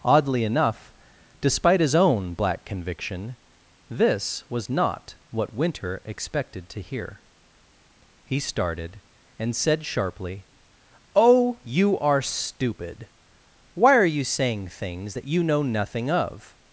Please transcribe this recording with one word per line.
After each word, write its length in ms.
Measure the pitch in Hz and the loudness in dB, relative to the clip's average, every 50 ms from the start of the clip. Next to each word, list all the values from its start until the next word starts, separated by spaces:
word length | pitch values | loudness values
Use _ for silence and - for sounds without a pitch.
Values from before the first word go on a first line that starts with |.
| - | 4
Oddly 400 | 123 135 151 143 139 131 123 113 | 6 4 4 4 2 0 0 0
enough, 480 | 104 110 151 156 117 107 - - - - - - - - _ - _ - - | 2 2 2 2 0 -2 -4 -16 -20 -20 -20 -20 -20 -20 _ -20 _ -12 -2
despite 380 | - 139 - - - 170 190 180 | -2 0 0 2 4 4 4 4
his 140 | 165 135 131 | 4 4 4
own 400 | 165 190 175 127 101 92 90 85 | 4 4 4 4 2 -2 -6 -2
black 320 | - 107 92 87 - - | 0 0 0 0 -2 -6
conviction, 720 | - 101 92 85 90 85 - - - 98 87 98 117 127 _ _ _ _ _ _ _ _ _ _ _ | -8 -8 -6 -4 -6 -8 -8 -8 -8 -8 -8 -8 -10 -10 _ _ _ _ _ _ _ _ _ _ _
this 540 | 117 127 214 226 123 98 - - - - - _ | -2 0 2 2 2 0 -4 -8 -10 -10 -10 _
was 200 | 120 120 107 - | -6 -6 -4 -4
not 460 | 127 170 175 110 87 - - - - _ _ _ | -2 0 0 -2 -2 -6 -14 -20 -20 _ _ _
what 220 | - 113 104 - - | -4 -4 -4 -4 -2
Winter 480 | 113 156 175 - - - 90 95 - _ | -2 -2 -2 -2 -4 -6 -6 -6 -6 _
expected 640 | 113 107 - - - - 151 131 _ - 95 87 - | -12 -10 -10 -10 -6 -4 -6 -6 _ -10 -14 -14 -12
to 120 | - 107 | -12 -12
hear. 400 | 90 - 139 120 92 - 98 - _ _ _ _ _ _ _ _ _ _ _ _ _ _ _ _ _ _ _ _ _ | -10 -8 -8 -8 -8 -10 -12 -18 _ _ _ _ _ _ _ _ _ _ _ _ _ _ _ _ _ _ _ _ _
He 160 | - 127 139 | -6 -6 -6
started, 600 | 135 - - - 95 87 82 80 82 85 95 101 _ _ _ _ _ _ _ | -6 -6 -4 -2 -2 -2 -2 -6 -8 -10 -12 -16 _ _ _ _ _ _ _
and 180 | - 113 117 117 | -6 -4 -4 -4
said 300 | - - 156 151 156 151 | -2 0 0 0 0 -2
sharply: 600 | - - - 101 90 - - 95 87 92 98 - _ _ _ _ _ _ _ _ _ _ - _ _ _ | -6 -2 -2 -2 -2 -4 -6 -10 -8 -8 -10 -14 _ _ _ _ _ _ _ _ _ _ -20 _ _ _
"Oh, 440 | 196 226 240 247 254 247 247 233 - - | 4 6 8 6 6 4 2 -2 -6 -10
you 360 | 113 120 165 196 202 196 - | -2 2 2 4 4 2 2
are 220 | - 147 143 139 | 2 2 2 2
stupid. 840 | 131 - - - - - - _ 135 120 104 - 85 85 - - 120 - _ _ _ _ _ _ _ _ _ _ _ _ _ | 0 -2 -6 -6 -8 -8 -4 _ -2 -2 -2 -4 -8 -10 -10 -12 -16 -18 _ _ _ _ _ _ _ _ _ _ _ _ _
Why 220 | 170 208 262 277 | 4 6 6 8
are 100 | 240 202 | 6 4
you 180 | 170 156 147 131 | 4 2 0 -2
saying 460 | - - - 135 123 113 104 95 90 | -2 -2 0 0 0 0 -4 -6 -10
things 460 | - - - 90 87 90 98 104 - | -8 -8 -6 -6 -6 -6 -8 -8 -8
that 120 | 127 - | -8 -6
you 180 | 139 156 175 170 | -2 0 0 2
know 200 | 160 151 147 147 | 2 2 2 2
nothing 460 | 131 113 107 104 - - 117 117 135 | 0 0 -2 -2 -2 -4 -4 -2 0
of?" 440 | 165 175 110 - - 98 - - - _ _ _ | 0 0 -2 -2 -6 -14 -18 -20 -20 _ _ _